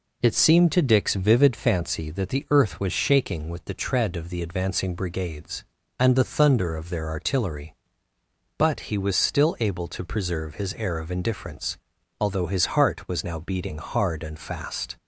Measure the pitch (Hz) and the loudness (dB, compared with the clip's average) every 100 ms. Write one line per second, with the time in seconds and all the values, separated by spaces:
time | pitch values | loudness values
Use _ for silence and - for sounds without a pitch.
0 | _ _ 120 - - 165 175 180 135 107 | _ _ 0 2 4 6 6 4 4 4
1 | - 98 95 120 139 - 123 92 - - | 4 0 4 6 6 4 0 2 0 -4
2 | 78 87 95 135 - 143 113 - 95 - | -4 -4 -2 -2 2 4 4 0 -2 -2
3 | - 139 - 82 78 87 - 98 - 127 | 2 2 2 -6 -4 -6 -6 -6 -2 0
4 | 107 85 85 87 85 92 95 - 95 87 | 0 -2 -4 -4 -2 -2 -2 0 -2 -2
5 | 92 95 90 80 - - _ _ _ - | -4 -2 -4 -6 -10 -12 _ _ _ 2
6 | 131 127 127 - 147 123 87 80 85 85 | 4 4 2 4 4 4 2 -2 -4 -4
7 | 80 80 - 135 101 73 78 _ _ _ | -2 -4 -2 -2 -2 -4 -10 _ _ _
8 | _ _ _ _ _ _ 160 - - 104 | _ _ _ _ _ _ 0 0 -4 -2
9 | 98 - - - 151 - 107 92 85 - | 0 0 0 2 2 2 -2 -2 -6 -6
10 | 90 110 87 82 80 - 98 - 104 82 | -4 -4 -2 -2 -4 -4 -6 -2 -4 -4
11 | 80 90 87 - - 78 - - _ _ | -2 -2 -2 -4 -8 -8 -10 -10 _ _
12 | _ _ 104 95 85 95 - - 143 - | _ _ -2 0 0 0 0 2 2 0
13 | - - 90 82 78 92 90 78 - 120 | -6 -6 -4 -6 -4 -4 -4 -8 -4 0
14 | 95 80 78 80 - 80 - - - - | 0 -2 -6 -8 -8 -8 -6 -8 -10 -14